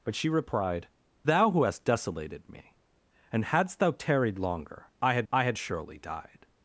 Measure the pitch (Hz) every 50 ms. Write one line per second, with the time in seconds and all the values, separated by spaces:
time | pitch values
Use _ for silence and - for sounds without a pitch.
0 | _ 107 107 - - 160 160 160 - - - 107 98 92 87 85 82 - _ _
1 | _ _ _ _ _ 143 156 180 220 220 175 170 131 101 - - _ - 120 110
2 | - 104 85 80 78 78 - - - - - - - - _ _ _ _ _ _
3 | _ _ _ _ _ _ - 113 107 - - 165 190 185 - _ 196 175 151 -
4 | - - 143 135 127 113 95 98 95 90 87 85 73 - - - - - _ _
5 | 127 127 123 123 113 - - 131 123 123 117 - - - 95 82 78 - - -
6 | - 82 80 80 - - - - - _ _ _